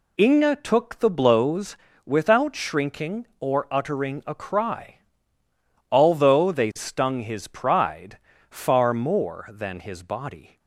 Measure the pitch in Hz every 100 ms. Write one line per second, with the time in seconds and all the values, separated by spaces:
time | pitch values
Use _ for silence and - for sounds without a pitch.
0 | _ - 220 294 294 285 - 226 233 -
1 | 226 160 127 113 131 156 - - _ _
2 | - 147 156 226 294 - - 156 143 -
3 | 156 214 240 _ 135 139 - 139 139 139
4 | 139 139 - 151 - 202 226 175 - _
5 | _ _ _ _ _ _ _ _ _ 127
6 | 160 160 139 139 185 147 110 - - -
7 | 131 131 110 107 - - 127 180 92 78
8 | 95 - _ _ _ - - 127 120 117
9 | 131 202 95 82 - 104 101 90 92 87
10 | 87 107 139 80 - _